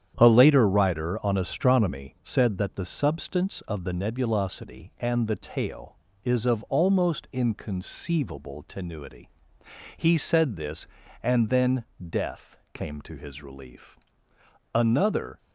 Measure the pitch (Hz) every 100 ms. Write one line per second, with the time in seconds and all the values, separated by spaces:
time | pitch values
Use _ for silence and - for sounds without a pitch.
0 | _ - 120 113 143 143 107 101 98 78
1 | 80 101 104 98 90 - 127 131 101 69
2 | 69 _ - - 120 95 101 - 90 -
3 | - 165 - 180 190 - - 101 90 90
4 | 101 123 117 107 95 - - - - _
5 | 120 120 110 107 - - 107 58 - _
6 | _ _ 123 123 120 110 - 135 185 190
7 | 175 156 - 127 120 107 - 92 - -
8 | - 165 104 71 71 71 - 98 87 80
9 | 69 62 - _ _ _ - - - -
10 | 165 170 - 160 156 87 73 80 - -
11 | - - 123 123 110 127 127 131 - _
12 | 85 107 80 - - _ _ - 82 73
13 | - 76 73 67 69 67 65 - - _
14 | _ _ _ _ _ _ _ 120 117 123
15 | 202 147 62 - _